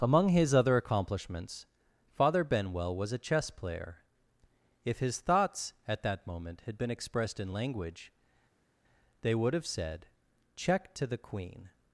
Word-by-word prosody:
Among 160 +10 +7
his 170 -5 +6
other 130 -2 +7
accomplishments, 95 -5 -3 0.4
Father 155 +6 +4
Benwell 90 - -1
was 100 +5 -3
a 125 - -2
chess 155 +4 +1
player. 85 -2 -8 0.9
If 120 - -2
his 125 -2 -1
thoughts 185 +4 +3
at 110 0 -2
that 100 -3 -3
moment 85 0 -10
had 110 +5 -9
been 120 +3 -3
expressed 115 -2 -3
in 95 -3 -6
language, 100 -7 -5 1.1
they 115 - +3
would 115 +6 +2
have 170 -2 -1
said, 85 - -5 0.5
"Check 185 +1 0
to 140 - -2
the 120 -1 -4
queen." 95 -3 -11
115 Hz, 145 wpm, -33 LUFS, 90-135 Hz, 1.1 s, Among